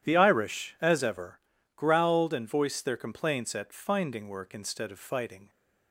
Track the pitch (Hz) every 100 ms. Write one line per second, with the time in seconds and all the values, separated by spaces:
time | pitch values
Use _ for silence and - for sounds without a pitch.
0 | - 170 202 135 104 - - - 165 160
1 | 123 92 90 - _ _ _ - 147 160
2 | 170 170 165 147 110 147 143 - - 117
3 | 120 - 165 135 113 104 101 - - 202
4 | 165 113 104 98 92 110 101 - 110 98
5 | - 135 113 92 101 _ _ _ _